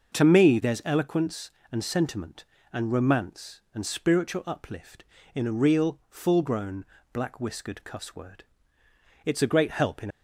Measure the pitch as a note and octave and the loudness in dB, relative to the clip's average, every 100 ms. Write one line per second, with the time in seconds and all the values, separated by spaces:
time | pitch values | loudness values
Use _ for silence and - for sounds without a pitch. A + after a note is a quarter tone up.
0 | _ - D#3 F3+ F3+ A2+ A#2+ A2+ - D3+ | _ 4 6 8 8 6 0 -2 -2 -2
1 | D3 E3 D#3+ - - _ _ A#2 - F3+ | -2 -2 -4 -6 -18 _ _ -8 -4 -2
2 | D#3+ G#2 E2+ - - _ _ B2+ A2+ B2 | -2 -4 -12 -18 -20 _ _ -6 -2 0
3 | B2+ C3+ F#2 - - - _ A2 G2+ - | 2 2 -2 -14 -20 -20 _ -10 -8 -4
4 | - F3 E3+ F#3 - - - F2 - - | 2 2 0 -8 -8 -12 -12 -16 -16 -20
5 | _ _ _ C#3 A#2+ A2 C#3+ D#3 D#3+ D3 | _ _ _ -6 -4 2 2 4 0 -4
6 | _ - F3+ F3 C#3+ A2 G2 F#2+ F#2+ _ | _ -4 2 2 2 -4 -4 -10 -12 _
7 | _ A#2+ B2 - A#2 - - G2 - G#2 | _ -8 -8 -6 -8 -8 -12 -12 -12 -14
8 | - - F#2 G2 - _ _ _ _ _ | -14 -16 -18 -20 -20 _ _ _ _ _
9 | _ _ - C#3+ C3 D#3+ D3 - B2 - | _ _ -6 -2 2 2 0 0 -2 -2
10 | G2+ - | -12 -12